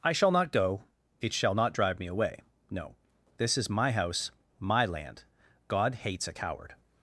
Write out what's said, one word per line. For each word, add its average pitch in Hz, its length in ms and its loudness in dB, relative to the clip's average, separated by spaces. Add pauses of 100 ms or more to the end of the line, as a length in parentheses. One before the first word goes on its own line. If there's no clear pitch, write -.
I 165 100 2
shall 190 180 6
not 180 200 4
go 98 320 2 (380)
it 110 100 -2
shall 104 220 2
not 113 220 2
drive 95 240 0
me 92 80 -8
away. 92 320 -2 (320)
No, 85 240 -8 (420)
this 117 180 0
is 104 140 -2
my 113 220 0
house, 87 400 -2 (280)
my 107 280 2
land. 76 360 -10 (440)
God 107 280 0
hates 95 320 -6
a 82 60 -8
coward... - 440 -8 (280)